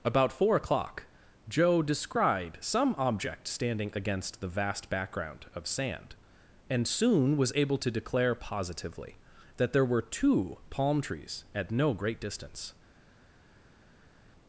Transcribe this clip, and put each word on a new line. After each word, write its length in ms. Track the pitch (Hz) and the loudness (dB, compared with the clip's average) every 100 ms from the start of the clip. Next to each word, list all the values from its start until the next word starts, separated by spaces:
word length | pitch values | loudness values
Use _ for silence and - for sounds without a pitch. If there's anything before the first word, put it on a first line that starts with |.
About 300 | 120 131 131 | 2 4 2
four 220 | - 202 | 4 4
o'clock, 520 | 185 - 143 71 - - - - - - | 4 2 0 0 -10 -16 -20 -20 -20 -4
Joe 360 | 123 175 170 | 4 4 4
descried 800 | 151 147 - 240 180 98 87 - | 2 -2 -2 2 2 2 -2 -8
some 320 | - 220 277 170 | -2 2 2 2
object 500 | 131 107 135 - - | 0 0 -4 -6 -10
standing 460 | - 120 110 104 | -4 -2 -2 -4
against 480 | 101 101 95 - - | -2 -2 -2 -4 -8
the 60 | 92 | -6
vast 420 | 90 101 98 - | -2 -2 -4 -4
background 580 | 95 92 98 80 69 - | -4 -4 -6 -8 -10 -12
of 140 | 87 - | -12 -8
sand, 480 | - 135 82 - - - - - - - | -4 -4 -6 -12 -20 -20 -20 -20 -20 -4
and 160 | 127 117 | -2 0
soon 500 | - 240 190 131 151 | 2 4 6 4 4
was 160 | 127 143 | 2 2
able 200 | 139 139 | 0 0
to 120 | 127 | 0
declare 460 | 110 - 127 123 117 | -2 -2 0 2 0
positively 800 | - 104 90 85 87 80 - - - - - - | -4 -4 -4 -6 -8 -10 -14 -16 -20 -20 -20 -2
that 160 | 123 | 2
there 120 | 139 | 4
were 180 | 131 120 | 4 2
two 580 | - - 285 196 92 - - | 0 0 4 4 0 -8 -10
palm 300 | - 139 147 | -2 2 2
trees 440 | 139 82 - - - | -2 -8 -10 -14 -8
at 200 | 104 95 | -6 -2
no 200 | 113 151 | 0 2
great 280 | 95 101 117 | 0 -4 -4
distance. 540 | 104 - - - - - - - - - - - - - - - - - - - - - | -8 -8 -12 -14 -16 -16 -20 -20 -20 -20 -20 -20 -20 -20 -20 -20 -20 -20 -20 -20 -20 -20